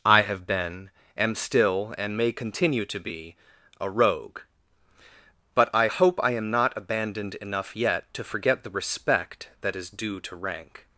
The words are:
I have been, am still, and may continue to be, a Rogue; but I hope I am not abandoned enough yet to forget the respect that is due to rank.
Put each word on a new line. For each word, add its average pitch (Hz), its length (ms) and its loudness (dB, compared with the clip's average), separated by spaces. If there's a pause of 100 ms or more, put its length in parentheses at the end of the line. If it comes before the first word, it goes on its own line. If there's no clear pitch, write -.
I 107 200 8
have 98 240 -6
been, 92 420 -4 (260)
am 110 200 0
still, 104 600 2
and 104 200 -4
may 117 140 2
continue 120 540 -2
to - 140 -8
be, 85 360 -12 (440)
a 101 80 -4
Rogue; 95 520 0 (1120)
but 120 220 4
I 113 140 4
hope 180 360 2
I 123 120 2
am 110 140 -4
not 120 280 2
abandoned 104 580 -4
enough 98 400 -6
yet 107 380 -2
to 117 100 -8
forget 123 400 0
the 107 60 -10
respect - 800 -4 (100)
that 98 160 -4
is 90 140 -8
due 101 320 -6
to 92 160 -12
rank. 85 500 -10 (100)